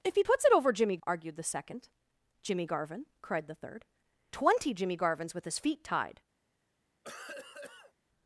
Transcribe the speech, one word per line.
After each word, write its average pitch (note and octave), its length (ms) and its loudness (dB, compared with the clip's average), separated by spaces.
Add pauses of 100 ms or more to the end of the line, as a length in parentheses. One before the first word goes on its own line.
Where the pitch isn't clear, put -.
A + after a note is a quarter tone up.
"If F#4 120 -2
he G4+ 80 6
puts A#4+ 240 4
it B4+ 80 10
over C#4 200 6
Jimmy," G3 300 2
Argued D#3+ 320 -4
the D#3+ 80 -10
second. - 460 -8 (520)
"Jimmy F3+ 240 -2
Garvin!" D#3 400 -6 (160)
cried D#3 260 -4
the D#3 80 -12
third. - 300 -14 (460)
"Twenty D#4+ 420 2
Jimmy F3+ 220 -2
Garvins E3 380 -2
with F3 120 -8
his E3 140 -6
feet D4 240 -4
tied. C#3 380 -4 (2000)